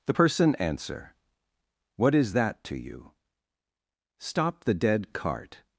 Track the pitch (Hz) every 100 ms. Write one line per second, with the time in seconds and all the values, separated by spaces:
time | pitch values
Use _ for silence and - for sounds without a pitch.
0 | - 139 165 - 165 - 87 71 - 53
1 | - _ _ _ _ _ _ _ _ -
2 | 123 147 117 107 110 - - 67 62 62
3 | - _ _ _ _ _ _ _ _ _
4 | _ _ - - 165 - - 90 110 107
5 | 98 - 85 60 - - _